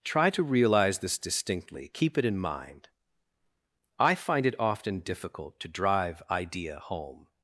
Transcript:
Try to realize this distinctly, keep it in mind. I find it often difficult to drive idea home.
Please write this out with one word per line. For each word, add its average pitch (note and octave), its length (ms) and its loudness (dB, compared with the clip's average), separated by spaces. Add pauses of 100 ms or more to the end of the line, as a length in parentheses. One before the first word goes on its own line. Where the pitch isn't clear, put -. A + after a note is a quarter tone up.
Try D#3+ 280 2
to F#3+ 120 -2
realize G#2+ 560 4
this - 180 -4
distinctly, E2+ 720 -6
keep - 300 0
it C3 80 0
in G#2+ 120 0
mind. C#2+ 520 -6 (1080)
I D#3 160 6
find C#3+ 300 0
it B2+ 140 2
often G#2+ 400 0
difficult - 600 -10
to - 80 -12
drive F#2 640 0
idea F2 500 -4
home. D2 500 -10 (160)